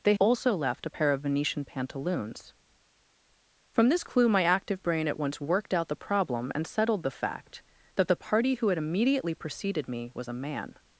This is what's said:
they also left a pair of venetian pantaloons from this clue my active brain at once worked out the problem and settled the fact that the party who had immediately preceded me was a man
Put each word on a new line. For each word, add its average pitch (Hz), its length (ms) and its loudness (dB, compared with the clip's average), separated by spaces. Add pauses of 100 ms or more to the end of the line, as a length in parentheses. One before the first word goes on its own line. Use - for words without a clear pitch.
they 208 160 6
also 233 360 4
left 139 320 -2
a 151 40 -4
pair 147 240 2
of 139 100 -2
venetian 143 420 -2
pantaloons 135 880 -6 (1160)
from 233 180 4
this 311 140 2
clue 240 260 2
my 196 140 4
active 185 400 0
brain 160 240 0
at - 120 -2
once 143 200 -2
worked 170 340 -2
out 170 160 0
the 151 60 -2
problem 139 600 -2
and 160 120 -2
settled 214 360 0
the 135 80 -2
fact - 520 -8 (320)
that 180 120 2
the 175 100 4
party 240 380 2
who 226 140 0
had 180 80 0
immediately 170 560 0
preceded 165 540 -4
me 120 260 -6
was 123 140 -8
a 120 60 -6
man 131 420 -6 (240)